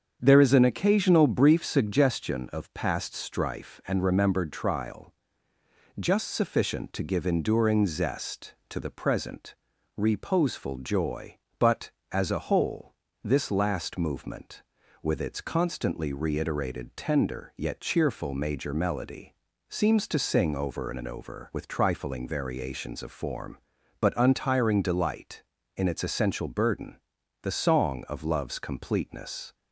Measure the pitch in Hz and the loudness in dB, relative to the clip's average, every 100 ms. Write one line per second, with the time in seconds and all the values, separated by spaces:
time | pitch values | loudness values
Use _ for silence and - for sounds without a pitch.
0 | _ _ 123 139 139 131 123 - 202 208 | _ _ 8 8 10 8 6 4 4 4
1 | 185 170 147 101 143 165 - 147 107 113 | 6 8 6 6 6 6 2 0 2 2
2 | 135 - - 65 64 80 - - 101 85 | 2 2 -4 -4 -4 -8 -10 -6 -2 -2
3 | - - - - 71 57 - - - 98 | -4 -10 -8 -4 -4 -4 -14 -16 -2 0
4 | 92 92 98 92 82 - 104 76 60 50 | 4 4 4 2 -2 -2 -2 -2 -6 -12
5 | 50 _ _ _ _ _ _ _ _ - | -18 _ _ _ _ _ _ _ _ -6
6 | 98 208 - - 202 - 104 65 55 - | 0 0 -2 -4 0 0 0 -4 -8 -6
7 | 78 90 82 85 78 113 110 107 98 78 | -2 0 2 0 2 2 4 4 2 0
8 | 80 57 - - - _ _ - - - | -4 -4 -10 -12 -16 _ _ -8 -8 -4
9 | 147 117 - 50 - - _ _ _ - | -2 -2 -4 -12 -18 -20 _ _ _ -2
10 | 107 104 - 185 143 - 69 65 65 98 | 0 0 0 0 0 -2 -8 -8 -2 0
11 | 78 58 50 - _ _ 117 113 - _ | 0 -4 -12 -18 _ _ 2 2 -8 _
12 | _ 95 92 90 - 196 67 53 - _ | _ -4 -2 -4 0 0 0 -6 -16 _
13 | _ _ 101 139 - 98 101 92 - - | _ _ 0 0 2 0 2 0 -4 -2
14 | 82 65 - 55 - - _ _ _ _ | -2 -2 -8 -12 -14 -20 _ _ _ _
15 | 78 76 71 - - 165 175 - 104 - | -2 0 -2 -6 -4 -2 -2 -2 -4 -2
16 | 76 67 78 76 78 73 65 62 60 - | -4 -2 0 0 0 -2 -4 -8 -12 -10
17 | - 151 90 60 - - 78 - - 170 | 0 2 2 -2 -12 -6 -6 -6 -2 0
18 | 156 - 73 69 76 71 73 73 90 69 | 0 -2 -6 -4 -4 -4 -4 -2 -2 -4
19 | - - - _ _ _ _ - 214 220 | -8 -12 -16 _ _ _ _ 0 2 2
20 | - 147 - 127 85 69 71 69 60 62 | 0 -4 0 2 2 0 -4 -4 -6 -6
21 | 60 58 57 53 - 76 - - 101 87 | -8 -10 -12 -14 -8 -8 -6 0 0 0
22 | 69 65 64 76 65 64 65 67 57 60 | -4 -6 -4 -4 -4 -6 -6 -8 -8 -10
23 | 62 - 76 60 52 - _ _ _ _ | -12 -8 -6 -6 -8 -14 _ _ _ _
24 | - - 127 131 135 131 113 104 92 90 | -2 4 2 2 0 2 2 2 2 0
25 | 80 53 - - _ _ _ - 92 80 | -2 -4 -14 -20 _ _ _ -2 -2 0
26 | 90 - 104 - 76 65 117 101 50 - | -6 0 -2 0 -4 -2 -2 -2 -6 -14
27 | _ _ _ _ 98 - - 160 82 64 | _ _ _ _ -6 -2 2 2 2 -4
28 | - 69 78 78 65 - - 67 - 104 | -6 -6 -2 -2 -2 -8 -6 -8 -2 -2
29 | - - 50 - - _ _ | -2 -10 -12 -14 -16 _ _